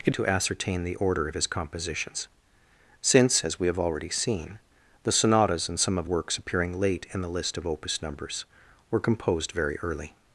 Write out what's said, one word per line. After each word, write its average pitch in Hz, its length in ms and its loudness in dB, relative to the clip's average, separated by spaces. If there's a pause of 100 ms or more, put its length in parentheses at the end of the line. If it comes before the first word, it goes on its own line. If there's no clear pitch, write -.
It 135 100 2
to 113 140 -2
ascertain 95 580 0
the 87 120 -2
order 90 320 2
of 76 60 -8
his 85 120 -2
compositions, 82 800 -6 (720)
since, 127 420 6
as 80 160 -4
we 90 80 2
have 87 100 0
already 85 320 -2
seen, 101 500 -4 (440)
the 110 80 2
sonatas 107 560 4
and 85 100 -4
some 95 200 2
of 82 100 -2
works 85 340 -2
appearing 90 420 -2
late 98 320 0
in 95 100 -4
the 87 80 -6
list 87 260 -4
of 82 100 -6
opus - 360 -4
numbers 73 420 -8 (460)
were 110 100 2
composed 98 520 0
very 73 300 -2
early. 76 340 -6 (180)